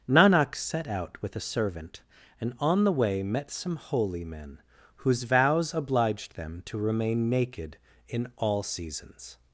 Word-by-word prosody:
Nanak 165 +1 +8
set 160 -1 -3
out 95 -6 -6
with - - -7
a - - -4
servant, 85 -7 -4 0.4
and 120 +2 -4
on 170 +8 +3
the 205 - +5
way 105 - +1
met 125 +9 -3
some 175 -2 -4
holy 105 - -2
men, 75 -3 -13 0.4
whose 125 -2 +1
vows 140 +7 +4
obliged 120 -8 0
them 80 +2 -9
to 110 - -7
remain 110 +2 0
naked 125 -10 -2 0.3
in 120 +1 -4
all 105 -2 0
seasons. 80 -9 -8
115 Hz, 150 wpm, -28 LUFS, 95-140 Hz, 0.4 s, Nanak